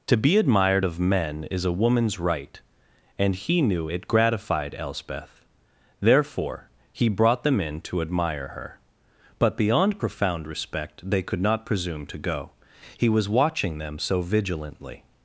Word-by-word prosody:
To 125 - +5
be 140 - +4
admired 95 - +4
of 85 -2 -2
men 85 -5 0
is 95 -1 -2
a 90 - +1
woman's 115 0 +2
right, 85 -5 -3 0.6
and 100 -1 +2
he 165 - +1
knew 90 - +1
it 90 +4 -5
gratified 110 -10 +1
Elspeth; - - -9 0.6
therefore - - +2 0.2
he 115 - +2
brought 115 +4 +3
them 140 -8 +3
in 80 -2 -4
to 90 -2 -3
admire 80 -5 -2
her. - - -12 0.6
But - - +2
beyond 190 - +3
profound 85 - -2
respect 80 +3 -7
they 95 -2 +2
could 90 0 -4
not 110 +2 +1
presume 85 -8 -3
to - - -9
go, - - -5 0.5
he 120 - +3
was 110 -2 +2
watching 120 - +1
them 75 0 -7
so 90 +2 0
vigilantly. 90 -6 -4
95 Hz, 155 wpm, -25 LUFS, 85-110 Hz, 0.6 s, To